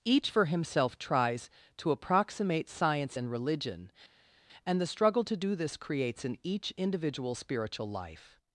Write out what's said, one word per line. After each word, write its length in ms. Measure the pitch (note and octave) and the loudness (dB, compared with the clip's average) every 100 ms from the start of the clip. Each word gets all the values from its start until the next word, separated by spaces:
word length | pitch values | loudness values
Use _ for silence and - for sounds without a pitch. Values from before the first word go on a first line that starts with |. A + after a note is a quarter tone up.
Each 280 | - C4+ - | 4 4 4
for 140 | A3 | 2
himself 520 | E3 E3+ D#3+ D#3 B2+ - | 2 2 0 2 2 0
tries 520 | - C#3 A#2+ A#2+ - _ - - | 0 2 2 0 -8 _ -20 -4
to 140 | E3 | -2
approximate 760 | C#3 - F#3 G#3 - G3 E3 - | -2 4 2 2 -2 0 0 -2
science 520 | - E3 D3 C#3 B2+ | 0 2 2 -2 -4
and 120 | B2 | -4
religion, 600 | A#2+ B2+ D#3 C3+ F2 F#2+ _ - _ _ _ _ - - | -2 -2 -2 -4 -8 -12 _ -20 _ _ _ _ -10 0
and 160 | F3+ | 0
the 60 | |
struggle 400 | F3 - G#3+ A#3 | 0 4 4 4
to 100 | A3 | 0
do 180 | G#3+ G3 | -2 -2
this 200 | G3 D#3 | -2 -4
creates 480 | - - C#3+ B2 A2+ | -6 -4 0 0 -2
in 140 | C3 A#2+ | -6 -4
each 300 | E3+ G3 - - | -4 -4 -6 -4
individual 580 | F#3+ F#3 D#3 C3+ B2 | -2 0 -2 -2 -4
spiritual 560 | A#2+ - B2+ A2 - G#2+ | -6 -4 -4 -2 -4 -6
life. 500 | G2+ F2 D#2 - _ _ | -6 -8 -14 -20 _ _